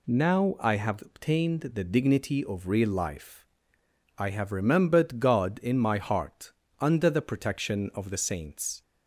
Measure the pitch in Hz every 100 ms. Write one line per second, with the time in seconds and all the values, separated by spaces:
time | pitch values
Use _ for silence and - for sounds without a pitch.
0 | - 123 165 190 196 - 113 104 107 104
1 | - - - 160 165 165 143 104 90 113
2 | 135 135 139 143 143 95 90 107 113 95
3 | 82 76 - - _ _ _ _ _ _
4 | _ - 101 101 101 98 104 170 180 170
5 | 160 120 127 113 92 107 117 127 110 104
6 | - 101 76 _ - _ _ _ 147 165
7 | 165 151 - 110 110 98 - 104 98 -
8 | 98 95 - 92 78 - - - _ _